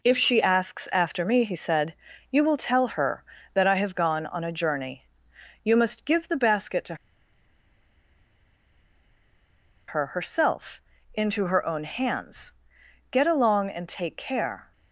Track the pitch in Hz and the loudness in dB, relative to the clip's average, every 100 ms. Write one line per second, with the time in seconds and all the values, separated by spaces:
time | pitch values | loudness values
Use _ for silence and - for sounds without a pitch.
0 | - 254 - 240 202 185 185 - - 185 | 2 2 4 4 4 2 0 -6 -2 0
1 | 170 - 175 247 220 180 - 156 156 - | 0 0 2 2 2 -2 0 0 0 -6
2 | - - _ 269 302 294 - 254 254 - | -20 -20 _ 2 2 2 2 2 0 0
3 | 135 - - - - 190 190 190 196 185 | -2 -2 -12 -20 -4 2 4 2 0 0
4 | 170 156 156 170 165 165 165 143 131 131 | 0 0 -4 -6 -4 -2 -2 -2 -6 -12
5 | _ _ _ - - _ 214 226 233 - | _ _ _ -20 -20 _ 2 4 2 -2
6 | - 330 - 294 226 208 - 175 - 165 | 0 0 0 0 2 2 0 -4 -6 -14
7 | _ _ _ _ _ _ _ _ _ _ | _ _ _ _ _ _ _ _ _ _
8 | _ _ _ _ _ _ _ _ _ _ | _ _ _ _ _ _ _ _ _ _
9 | _ _ _ _ _ _ _ _ - 156 | _ _ _ _ _ _ _ _ -6 -4
10 | 139 180 - - 285 - - - _ _ | -2 -4 -4 0 0 0 -10 -20 _ _
11 | _ - 214 208 180 185 - 156 151 - | _ -4 -2 -2 0 0 0 -6 -6 -4
12 | 254 135 85 - - _ _ _ - _ | -4 -4 -8 -12 -12 _ _ _ -20 _
13 | _ - 302 311 233 208 196 - 175 - | _ 0 2 4 4 2 0 -6 -8 -6
14 | 175 - - 262 135 98 - _ _ | -6 -8 -6 -4 -4 -6 -16 _ _